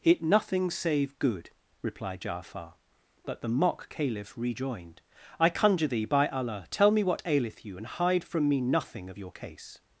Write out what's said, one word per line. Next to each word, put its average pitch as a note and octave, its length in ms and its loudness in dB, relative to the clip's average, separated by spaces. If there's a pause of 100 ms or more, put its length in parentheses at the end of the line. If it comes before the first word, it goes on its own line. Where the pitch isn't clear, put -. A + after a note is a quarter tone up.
"It E3 200 4
nothing F#3 480 2
save D3 480 -2
good," G#2 320 -2 (320)
replied G2 400 -6
Ja'afar; F2 540 -8 (500)
but - 160 -8
the - 80 -4
mock D3 400 0
Caliph A2+ 480 -4
rejoined, A2+ 640 -6 (400)
"I E3 80 6
conjure F3 380 4
thee, A#2 180 0
by C#3+ 240 2
Allah, A#2+ 420 -6
tell G#3 180 4
me G#3+ 140 2
what F3+ 220 0
aileth C#3 400 0
you F#2+ 120 -8
and G#2 80 -8
hide F3 380 0
from D3+ 240 0
me C#3 140 2
nothing B2 480 -2
of F#2+ 100 -12
your F#2+ 160 -10
case." - 460 -14 (220)